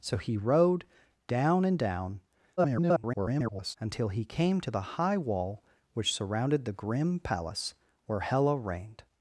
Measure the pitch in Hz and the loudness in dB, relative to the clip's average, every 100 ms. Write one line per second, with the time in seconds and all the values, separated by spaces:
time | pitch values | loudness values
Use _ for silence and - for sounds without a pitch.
0 | - 107 - 107 107 151 180 180 - _ | -4 -4 -2 -2 2 4 4 2 -4 _
1 | _ _ - 120 147 180 190 180 107 90 | _ _ -4 2 4 4 4 2 0 0
2 | 92 101 _ _ _ - 139 127 175 175 | -4 -8 _ _ _ 0 2 4 4 2
3 | 117 120 104 139 117 101 90 - 113 - | 2 0 0 0 0 -4 -10 -6 -6 -2
4 | 110 98 107 - 175 190 - 104 95 - | -2 -2 -4 0 2 2 0 -4 -4 -2
5 | 180 202 135 95 90 104 _ _ _ - | 0 0 0 -2 -4 -8 _ _ _ -4
6 | 104 - 98 107 131 147 120 101 101 123 | -4 -2 -2 0 2 0 -2 -6 -2 0
7 | 165 175 - 92 82 - - - _ _ | 0 -2 -2 -4 -4 -6 -10 -12 _ _
8 | - 104 92 131 143 143 104 87 107 110 | -4 -2 0 2 2 0 -2 -6 -8 -18
9 | _ _ | _ _